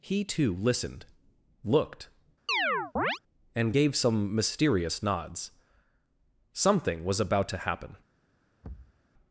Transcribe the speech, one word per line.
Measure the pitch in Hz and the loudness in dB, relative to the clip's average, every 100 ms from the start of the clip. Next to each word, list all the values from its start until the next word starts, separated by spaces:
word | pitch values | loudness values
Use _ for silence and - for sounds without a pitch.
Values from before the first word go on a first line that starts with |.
He, | - 196 | -2 -4
too, | 202 - 131 | -2 0 0
listened, | 90 113 120 73 64 - _ _ _ _ _ | 2 0 0 -4 -10 -18 _ _ _ _ _
looked, | - 143 - - - _ _ _ - 1077 659 523 381 277 480 - _ _ _ | 2 2 2 -8 -20 _ _ _ -4 -2 0 0 -2 -2 -2 -4 _ _ _
and | 117 117 | -2 2
gave | 135 147 139 | 4 2 2
some | 123 110 101 110 | 2 2 0 0
mysterious | 107 - 151 98 82 - | -2 2 2 4 0 -2
nods. | 104 92 78 85 - _ _ _ _ _ _ _ _ _ _ | -2 -2 -4 -10 -12 _ _ _ _ _ _ _ _ _ _
Something | - 190 202 - 82 | 0 2 4 0 -2
was | 87 95 | -2 0
about | 87 101 98 | 2 2 0
to | 92 | -4
happen. | - 85 - - _ _ _ _ _ _ - - - _ _ _ _ | -4 -4 -8 -16 _ _ _ _ _ _ -16 -16 -18 _ _ _ _